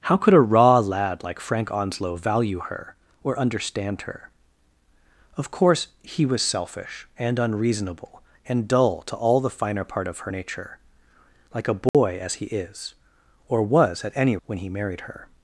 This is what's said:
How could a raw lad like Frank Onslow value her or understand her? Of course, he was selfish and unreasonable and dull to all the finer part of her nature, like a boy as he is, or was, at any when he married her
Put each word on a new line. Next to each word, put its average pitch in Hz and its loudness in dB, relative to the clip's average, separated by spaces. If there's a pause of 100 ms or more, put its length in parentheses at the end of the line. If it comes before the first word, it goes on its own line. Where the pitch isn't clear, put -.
How 180 2
could 196 6
a 170 10
raw 120 8
lad 98 -2
like 87 -10
Frank 113 -4
Onslow 98 -4
value 104 -2 (100)
her - -12 (260)
or 135 -4
understand 104 -4
her? - -14 (1040)
Of - -8
course, - 2 (120)
he - -2
was 127 0
selfish - -6 (120)
and 120 -2
unreasonable 107 -4 (240)
and 120 -2
dull 117 2
to - -8
all 117 2
the 131 -4
finer 104 -2
part 92 -6
of 87 -8
her - -8
nature, 92 -10 (760)
like 113 -4
a 110 0
boy 98 2
as 92 -6
he 107 -8
is, 98 -8 (540)
or 117 0
was, 107 2
at 107 -8
any 131 2
when 101 -8
he 95 -8
married 98 -6
her - -16 (160)